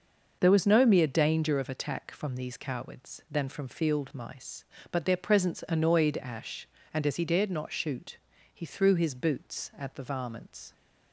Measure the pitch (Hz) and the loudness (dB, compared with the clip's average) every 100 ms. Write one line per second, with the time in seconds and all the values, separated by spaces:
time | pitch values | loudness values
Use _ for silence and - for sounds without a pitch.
0 | _ _ _ _ 180 196 202 214 254 190 | _ _ _ _ 4 6 6 6 8 6
1 | 156 160 151 160 156 139 131 131 - 139 | 6 4 4 2 2 0 -2 -6 -6 -6
2 | - - 143 127 127 - - 123 - - | -8 -8 -6 -4 -6 -8 -6 -6 -8 -14
3 | - - _ 147 135 - 131 - 156 151 | -16 -20 _ -2 -2 -6 -10 -2 0 0
4 | 135 131 117 135 - - _ - - 175 | -4 -10 -10 -12 -16 -16 _ -20 -6 -4
5 | 160 185 - 208 180 - - 160 160 170 | 0 -2 4 4 4 -4 -4 0 2 4
6 | 156 143 127 117 - - - _ _ 156 | 2 0 -8 -10 -10 -14 -16 _ _ -2
7 | 143 139 160 170 202 170 - - 160 127 | -2 -2 0 0 0 -4 -6 -6 -4 -4
8 | - - _ _ _ _ 165 - 196 180 | -8 -20 _ _ _ _ -12 2 4 4
9 | 165 127 165 135 _ - - - 139 - | 0 0 0 0 _ -12 -12 -10 -10 -8
10 | 127 135 123 113 - - - _ _ _ | -8 -6 -6 -8 -14 -18 -20 _ _ _
11 | _ | _